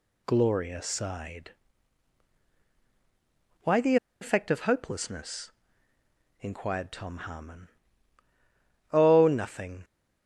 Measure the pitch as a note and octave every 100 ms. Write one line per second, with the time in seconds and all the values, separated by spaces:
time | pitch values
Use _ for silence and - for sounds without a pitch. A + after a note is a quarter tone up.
0 | _ _ - A#2+ A#2 G2+ F2 F2 - -
1 | G2 F2+ D#2+ E2+ D#2+ _ _ _ _ _
2 | _ _ _ _ _ _ _ _ _ _
3 | _ _ _ _ _ _ - G#3 C4 B3+
4 | _ _ - G#3 - D3 - B3+ - G2
5 | - F2+ - - - _ _ _ _ _
6 | _ _ _ _ G2+ F#2+ G#2+ F#2+ F2+ -
7 | F#2+ F2 G2+ D#2+ D#2+ E2 F2+ _ _ _
8 | _ _ _ _ _ _ _ _ _ D#3
9 | D#3+ D#3+ D#3+ C3 G2+ - F#2 F2+ F#2 _
10 | _ _